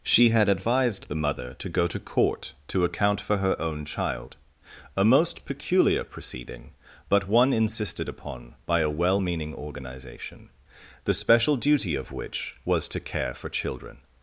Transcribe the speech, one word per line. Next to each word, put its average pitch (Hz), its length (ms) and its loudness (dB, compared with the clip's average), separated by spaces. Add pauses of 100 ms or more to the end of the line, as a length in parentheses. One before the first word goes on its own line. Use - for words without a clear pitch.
She 120 260 6
had 110 200 4
advised 117 600 0
the 78 120 -2
mother 69 380 -2
to - 100 -6
go 87 180 2
to 101 120 -4
court - 540 0 (160)
to 92 140 2
account 104 380 0
for 104 160 0
her 95 240 0
own 76 240 -4
child, 69 500 -6 (640)
a 98 80 4
most - 400 2
peculiar 123 580 2
proceeding, 60 680 -8 (360)
but 98 200 2
one 120 260 4
insisted 107 560 0
upon 64 460 -10 (100)
by 85 160 2
a 78 100 2
well 87 300 2
meaning 82 340 -2
organization, 65 1000 -10 (520)
the 101 100 2
special 117 440 4
duty 113 400 0
of 67 160 -6
which 60 420 -8 (100)
was 87 240 2
to - 120 -4
care 67 340 -4
for - 140 -10
children. 60 500 -6 (240)